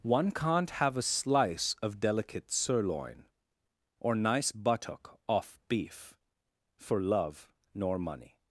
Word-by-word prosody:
One 125 +12 +3
can't 170 -1 +1
have 140 -3 +1
a 125 - 0
slice 135 -14 +3
of 105 -2 -4
delicate 110 0 -1
sirloin, - - 0 0.7
or 120 0 +1
nice 110 +6 +2
buttock 115 +1 -3
off - - 0
beef, - - -4 0.6
for - - -1
love 95 -6 -1 0.2
nor 95 -2 -1
money. 80 -4 -9
110 Hz, 120 wpm, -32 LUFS, 100-135 Hz, 0.7 s, One